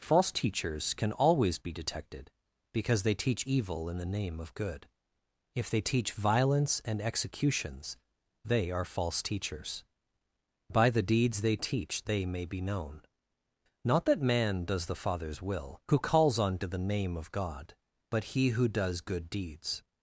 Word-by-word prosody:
False 180 Hz, +5 st, +5 dB
teachers 85 Hz, -, 0 dB
can 110 Hz, -1 st, -2 dB
always 135 Hz, -, +4 dB
be 85 Hz, -, -8 dB
detected, 80 Hz, 0 st, -8 dB, 0.4 s
because 110 Hz, -2 st, +2 dB
they 110 Hz, -2 st, +3 dB
teach 115 Hz, +5 st, -1 dB
evil 95 Hz, -12 st, -1 dB
in 85 Hz, -, -5 dB
the 90 Hz, -, -5 dB
name 95 Hz, -3 st, -4 dB
of 80 Hz, -1 st, -11 dB
good. 90 Hz, -10 st, -6 dB, 0.7 s
If 120 Hz, -, -3 dB
they 110 Hz, -, +1 dB
teach 125 Hz, -4 st, +1 dB
violence 130 Hz, +7 st, +3 dB
and 110 Hz, -3 st, -3 dB
executions, 105 Hz, -, -1 dB, 0.5 s
they 115 Hz, -7 st, +1 dB
are 90 Hz, 0 st, -2 dB
false 85 Hz, -3 st, 0 dB
teachers. 100 Hz, -2 st, -4 dB, 0.9 s
By 115 Hz, +2 st, +7 dB
the 115 Hz, -3 st, +2 dB
deeds 115 Hz, -1 st, +3 dB
they 110 Hz, 0 st, +3 dB
teach -, -, -2 dB
they 100 Hz, -3 st, 0 dB
may 90 Hz, -1 st, -4 dB
be 90 Hz, +2 st, -7 dB
known." 90 Hz, -6 st, -5 dB, 0.8 s
Not 160 Hz, -, +3 dB
that 300 Hz, -, +4 dB
man 115 Hz, -8 st, +2 dB
does 95 Hz, -2 st, -1 dB
the 95 Hz, -, -3 dB
Father's 85 Hz, -5 st, -4 dB
will, 90 Hz, -8 st, -6 dB
who 145 Hz, -2 st, +6 dB
calls 155 Hz, -5 st, +5 dB
on 95 Hz, -4 st, +2 dB
to 100 Hz, -, -3 dB
the 95 Hz, -, -5 dB
name 95 Hz, -2 st, -2 dB
of 80 Hz, 0 st, -10 dB
God; 85 Hz, -6 st, -6 dB, 0.3 s
but 110 Hz, -2 st, 0 dB
he 130 Hz, -1 st, +4 dB
who 125 Hz, +1 st, +3 dB
does 95 Hz, -5 st, -1 dB
good 90 Hz, -3 st, -6 dB
deeds. 85 Hz, -6 st, -5 dB
100 Hz, 165 wpm, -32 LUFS, 90-115 Hz, 0.9 s, By